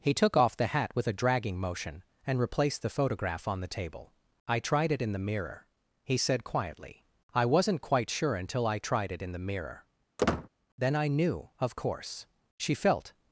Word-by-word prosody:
He 140 -2 +3
took 215 -1 +5
off 115 -6 +6
the - - +1
hat 145 -7 +1
with 120 -1 0
a 120 - +2
dragging 120 -3 +1
motion 90 -2 -5 0.2
and 135 -2 +1
replaced 145 +4 +1
the - - -1
photograph 110 - -1
on 100 -3 -2
the 90 - -6
table. 85 -4 -8 0.3
"I 115 0 +2
tried 150 +5 +2
it 140 - 0
in 115 - -1
the 95 -1 -3
mirror," 105 -3 -4 0.4
he 130 - +1
said 125 -2 +2
quietly. - - -5 0.3
"I 120 - +5
wasn't 170 - +4
quite 130 -5 +2
sure 150 -6 +1
until 95 +7 -2
I 105 -2 +1
tried 105 -3 -1
it 90 +1 -7
in 90 -1 -6
the 90 0 -7
mirror. 100 0 -6 0.9
Then 130 +3 +2
I 150 0 +2
knew, 155 +3 +1
of - - -1
course." - - -5 0.3
She - - 0
felt - - +2
120 Hz, 195 wpm, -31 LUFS, 95-140 Hz, 0.9 s, off